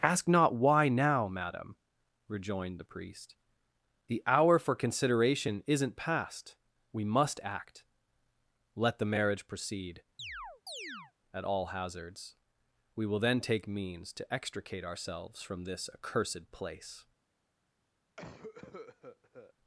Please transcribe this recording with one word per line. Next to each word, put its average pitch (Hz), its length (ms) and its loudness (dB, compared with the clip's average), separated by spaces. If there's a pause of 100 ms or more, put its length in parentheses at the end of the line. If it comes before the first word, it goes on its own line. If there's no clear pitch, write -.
"Ask 165 240 4
not 170 280 8
why 143 340 6
now, 131 380 4
madam," 90 480 -6 (520)
rejoined 92 520 -4
the 87 40 -12
priest. - 540 -14 (720)
"The 117 180 -2
hour 160 320 8
for 135 180 2
consideration 120 920 2
isn't 139 300 0
past. - 580 -4 (380)
We 110 100 -2
must 120 400 2
act. - 400 -10 (920)
Let 113 240 2
the 110 60 0
marriage 104 420 2
proceed, 95 560 -8 (1300)
at 95 120 -8
all 95 220 -2
hazards; 90 720 -10 (580)
we 110 120 -2
will 104 120 0
then 120 220 4
take 110 260 -2
means 92 460 -8
to - 200 -8
extricate 95 520 -8
ourselves 87 560 -10
from 90 240 -10
this 92 300 -8
accursed - 560 -4
place." - 560 -12 (2500)